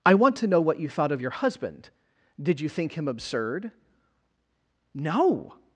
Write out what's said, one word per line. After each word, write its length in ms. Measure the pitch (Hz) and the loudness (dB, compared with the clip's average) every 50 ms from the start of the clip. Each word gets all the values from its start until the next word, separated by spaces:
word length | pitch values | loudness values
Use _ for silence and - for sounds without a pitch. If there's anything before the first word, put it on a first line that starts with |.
| _ | _
"I 80 | 175 190 | 6 6
want 200 | 196 240 269 262 | 8 6 4 4
to 100 | - 233 | 2 0
know 140 | 202 180 170 | 2 4 4
what 180 | 165 160 151 - | 4 2 0 -2
you 100 | 160 139 | -4 -6
thought 220 | - - 151 143 | -2 -2 -2 -2
of 100 | 143 127 | -2 -4
your 100 | 123 127 | -4 -8
husband. 580 | - - - 254 - - - 92 76 65 - - _ _ _ _ _ _ _ _ _ - | -4 -2 -2 -2 -2 -2 -10 -10 -10 -12 -20 -20 _ _ _ _ _ _ _ _ _ -6
Did 180 | 143 165 175 131 | -2 -2 -2 0
you 100 | 151 151 | -2 -6
think 240 | - - 165 151 - | -4 -4 -6 -4 -6
him 140 | 165 151 | -6 -6
absurd?" 640 | 139 123 113 - - - 120 110 110 131 180 214 226 _ _ _ _ _ _ _ _ _ _ _ _ _ _ _ _ _ _ _ _ _ _ _ _ _ | -6 -6 -6 -8 -6 -4 -4 -4 -4 -6 -6 -8 -12 _ _ _ _ _ _ _ _ _ _ _ _ _ _ _ _ _ _ _ _ _ _ _ _ _
"No." 640 | 135 147 156 165 247 359 370 190 107 - - - - _ _ _ | -8 -6 -2 0 2 4 2 2 0 -4 -14 -20 -20 _ _ _